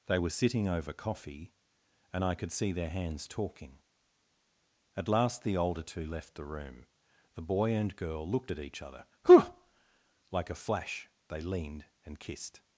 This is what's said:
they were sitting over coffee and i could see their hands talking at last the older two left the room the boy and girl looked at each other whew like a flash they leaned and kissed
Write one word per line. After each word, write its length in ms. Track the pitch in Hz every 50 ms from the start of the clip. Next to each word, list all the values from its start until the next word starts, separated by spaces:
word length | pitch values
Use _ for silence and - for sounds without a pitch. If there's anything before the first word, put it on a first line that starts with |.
| _
they 120 | - 95 90
were 100 | 85 85
sitting 380 | - - 127 117 - 113 104
over 260 | 95 87 85 76 76 76
coffee 600 | - - 110 104 - - 73 71 73 82 - _ _ _ _ _ _ _ _ _ _ _ _
and 120 | - 92 92
i 120 | 92 87
could 160 | - 98 85
see 200 | - - 117 101
their 180 | 87 87 85 80
hands 380 | 82 92 90 82 78 73 -
talking 520 | - - - 104 92 - - - 65 67 - _ _ _ _ _ _ _ _ _ _ _ _ _ _ _ _ _ _ _ _ _ _ _
at 120 | 101 90
last 360 | 107 107 113 120 120 - - -
the 120 | 110 98
older 280 | 90 87 87 85 82 78
two 220 | - - 92 80
left 300 | 78 82 80 - - _
the 100 | - 76
room 420 | 73 76 76 71 67 64 62 - _ _ _ _ _ _ _ _ _ _
the 60 | -
boy 300 | 82 80 95 98 107 113
and 240 | 113 107 107 98 -
girl 320 | - 90 82 80 78 78
looked 240 | 85 110 131 - -
at 100 | 87 73
each 220 | 73 71 - -
other 240 | 73 69 65 - - _ _ _ _
whew 260 | - 359 285 - - - - _ _ _ _ _ _ _ _ _ _ _ _ _ _
like 180 | 95 90 85 -
a 60 | 87
flash 540 | - - - 110 92 80 - - - - - _ _ _
they 140 | _ 80 78
leaned 440 | 80 90 95 90 80 73 76 73 71 _ _ _ _
and 140 | 80 73 -
kissed 440 | - - 73 - - - - - _ _ _